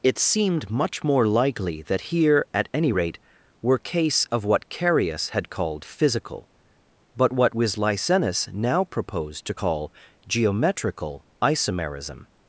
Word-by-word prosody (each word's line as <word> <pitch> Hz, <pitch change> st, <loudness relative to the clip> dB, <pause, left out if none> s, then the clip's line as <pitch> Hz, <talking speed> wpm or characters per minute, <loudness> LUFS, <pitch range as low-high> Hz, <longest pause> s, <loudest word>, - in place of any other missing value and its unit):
It 130 Hz, -, +3 dB
seemed 180 Hz, -, +2 dB
much 125 Hz, +7 st, -2 dB
more 135 Hz, -6 st, +3 dB
likely 105 Hz, -, 0 dB
that 95 Hz, +5 st, -3 dB
here, 155 Hz, -3 st, +4 dB
at 100 Hz, +1 st, 0 dB
any 155 Hz, 0 st, +2 dB
rate, 85 Hz, -7 st, -1 dB, 0.4 s
were 130 Hz, +3 st, +3 dB
case 160 Hz, 0 st, +1 dB
of 115 Hz, -3 st, -1 dB
what 105 Hz, -, +1 dB
Carius 170 Hz, -, +1 dB
had -, -, -3 dB
called 75 Hz, -2 st, -5 dB
"physical," -, -, -2 dB, 0.7 s
but 130 Hz, -1 st, +3 dB
what 125 Hz, -2 st, +3 dB
Wislicenus 105 Hz, -, +1 dB
now 120 Hz, -, +1 dB
proposed 80 Hz, -, -6 dB
to -, -, -4 dB
call 75 Hz, -2 st, -3 dB, 0.3 s
"geometrical 100 Hz, -9 st, -1 dB, 0.2 s
isomerism." 80 Hz, -, -1 dB
115 Hz, 130 wpm, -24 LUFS, 90-145 Hz, 0.7 s, here